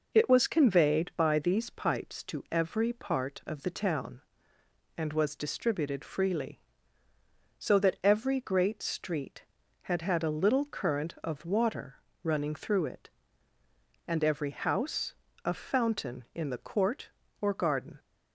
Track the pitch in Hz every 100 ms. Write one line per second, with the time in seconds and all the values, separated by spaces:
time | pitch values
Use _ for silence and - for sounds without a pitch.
0 | _ 226 - 254 - 339 262 175 147 151
1 | 165 - 160 151 160 202 226 - 180 127
2 | - - - 147 - 165 165 220 233 240
3 | - 151 131 - - 147 180 - 208 147
4 | - 127 _ _ _ _ _ _ _ -
5 | 156 151 151 - 147 - 233 185 139 139
6 | - - 190 175 135 - _ _ _ _
7 | _ _ _ _ _ _ - 202 190 -
8 | 202 208 262 269 - 190 185 - - -
9 | - 160 135 - _ _ _ _ - 175
10 | 165 170 160 151 190 262 285 - 180 143
11 | 165 - 170 151 165 208 233 - 135 -
12 | _ _ 160 151 147 151 - 202 147 -
13 | - _ _ _ _ _ _ _ _ _
14 | - 165 151 147 143 - 175 156 285 -
15 | - _ _ - - 170 - 254 233 220
16 | 135 123 120 - 147 123 - - 190 269
17 | - _ _ _ 208 196 165 135 131 -
18 | _ _ _